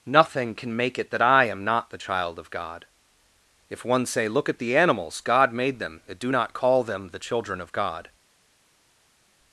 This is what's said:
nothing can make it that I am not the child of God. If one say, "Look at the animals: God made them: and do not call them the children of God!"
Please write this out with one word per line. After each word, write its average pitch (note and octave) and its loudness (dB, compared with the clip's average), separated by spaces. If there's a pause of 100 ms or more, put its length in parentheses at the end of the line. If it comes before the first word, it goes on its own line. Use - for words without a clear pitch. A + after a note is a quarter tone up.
nothing B2 4
can A#2 -8
make B2 0
it - -4
that A2+ 0
I C3 6
am G2 -6
not A2 0
the - -14
child F2 -4
of D#2+ -18
God. E2+ -10 (840)
If - -12
one B2 2
say, A#2 -2
"Look C3 0
at - -4
the A#2+ -2
animals: A#2 2
God B2 4
made B2 -4
them: E2 -10
and F#2 -14
do B2 -2
not B2+ 0
call B2+ 4
them G2 -6
the F#2 -12
children G2+ -6
of E2+ -12
God!" F2+ -6 (1400)